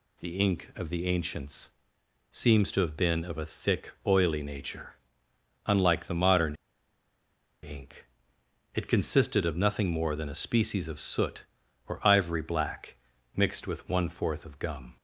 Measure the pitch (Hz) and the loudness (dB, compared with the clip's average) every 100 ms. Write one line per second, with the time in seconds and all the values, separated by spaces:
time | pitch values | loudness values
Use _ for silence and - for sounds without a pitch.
0 | _ _ 87 90 98 87 - - 82 85 | _ _ -8 2 2 2 -4 -8 -4 -2
1 | 90 90 78 80 69 - - _ _ _ | 0 0 -2 -8 -8 -12 -14 _ _ _
2 | _ _ _ - 120 110 101 - 85 73 | _ _ _ 0 4 6 4 0 0 0
3 | 87 82 85 78 80 - - 92 - - | 0 0 -2 -6 -6 -4 0 0 -4 -6
4 | - 95 87 78 71 71 - - - _ | 2 4 4 0 -4 -8 -10 -12 -16 _
5 | _ _ _ _ _ _ - 101 92 82 | _ _ _ _ _ _ 0 4 4 2
6 | - 85 92 90 78 76 _ _ _ _ | -2 0 4 4 2 -4 _ _ _ _
7 | _ _ _ _ _ _ 78 71 67 - | _ _ _ _ _ _ -12 -12 -12 -20
8 | _ _ _ _ _ _ _ - - 107 | _ _ _ _ _ _ _ -8 0 0
9 | - 139 123 107 87 78 101 - 95 82 | 4 2 2 0 0 0 0 2 0 0
10 | 80 76 73 71 - 117 107 101 80 76 | 0 -2 -4 -6 0 0 2 -2 -4 -6
11 | - - 85 - - _ _ _ - 87 | -4 -2 -2 -4 -20 _ _ _ -12 -2
12 | 104 101 85 82 76 80 76 78 - _ | 4 4 4 -4 -2 -2 -2 -6 -16 _
13 | _ _ _ - 98 - - 82 - 90 | _ _ _ 0 0 0 -6 -8 0 0
14 | 87 - 85 76 - 71 82 71 62 - | 0 -2 -4 -4 -8 -6 -6 -6 -12 -18